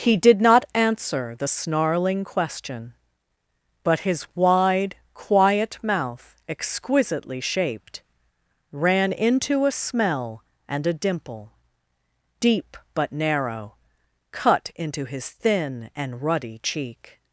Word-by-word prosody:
He 230 -2 +4
did 235 +2 +7
not 235 +2 +8
answer 215 - 0
the 140 +4 -4
snarling 165 +6 0
question, 135 - -5 0.9
but 165 -1 +3
his 175 -6 -2
wide, 185 +1 +3 0.2
quiet 205 +2 +2
mouth, 165 - -3
exquisitely 160 - -2
shaped, 155 - -3 0.7
ran 185 +6 +2
into 265 +7 +2
a 280 - +2
smell 145 - -2 0.2
and 145 +3 -4
a 170 - +3
dimple, 145 - -5 0.9
deep 230 -5 +1 0.2
but 150 -2 -1
narrow, 135 -9 -2 0.6
cut - - +2
into 150 -4 -5
his 130 -1 -8
thin 145 - -2
and 135 -2 -7
ruddy 130 -9 -3
cheek. 135 -7 -6
165 Hz, 105 wpm, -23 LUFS, 135-195 Hz, 0.9 s, not